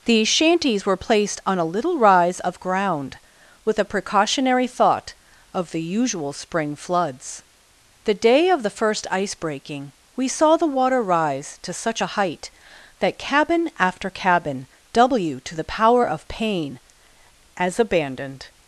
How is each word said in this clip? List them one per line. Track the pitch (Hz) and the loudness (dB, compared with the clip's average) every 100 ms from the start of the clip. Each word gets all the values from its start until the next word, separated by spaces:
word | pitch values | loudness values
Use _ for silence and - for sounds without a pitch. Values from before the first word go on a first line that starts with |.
These | - 226 214 | 4 2 2
shanties | - 320 339 294 202 | 2 4 4 2 0
were | 202 185 | 0 -2
placed | - 220 202 - | 2 0 2 -4
on | - 185 | -2 -2
a | |
little | 160 185 311 330 | -2 -2 -2 4
rise | 214 185 175 180 | 6 6 4 0
of | 180 - | -6 -6
ground, | 180 185 202 156 135 - _ _ - _ | -4 -2 -2 -4 -6 -12 _ _ -20 _
with | - 214 | -4 -2
a | |
precautionary | 202 202 - 202 208 - 262 254 247 | -2 -4 0 0 2 0 2 2 0
thought | - 202 110 - - _ - _ | 2 2 2 -4 -20 _ -20 _
of | 190 175 | -8 -6
the | 165 | -6
usual | 165 202 254 185 143 | -4 -2 -2 -2 -6
spring | 143 - 170 151 | -8 -6 -4 -4
floods. | 147 - 175 165 131 - - _ _ _ _ _ _ | -8 -2 -2 -2 -6 -16 -16 _ _ _ _ _ _
The | - | -4
day | 208 226 262 359 | 2 4 4 4
of | 339 | 2
the | 208 | -2
first | - 220 214 - | -2 -2 -2 -4
ice | 190 196 | -4 -4
breaking | - 160 139 - 147 143 _ _ | -6 -8 -8 -10 -12 -12 _ _
we | - 262 | -6 -4
saw | - 311 320 | 2 4 4
the | |
water | 330 262 262 262 | 2 0 0 0
rise | 196 170 156 135 147 - | 2 2 2 -2 -8 -14
to | - | -12
such | 170 226 226 | -6 -4 -4
a | 190 | -4
height | - 190 120 - _ - - - _ | -2 -2 -4 -14 _ -20 -20 -20 _
that | 190 - | -2 -2
cabin | - 285 302 339 330 - | -2 0 2 0 -2 -2
after | 185 - 190 | -2 -2 -12
cabin | - 190 175 160 131 131 _ _ | -2 2 2 0 -8 -12 _ _
w | 226 254 254 165 127 | 4 4 4 -2 -6
to | - | -10
the | 160 | -10
power | 156 - 220 247 240 | -8 2 4 4 2
of | 156 - | -4 -10
pain | - 220 190 143 131 _ _ _ _ _ _ _ - | -6 -4 -2 -4 -10 _ _ _ _ _ _ _ -4
as | 180 175 | -4 0
abandoned. | 226 180 143 127 135 135 - _ | 2 2 0 -6 -10 -12 -18 _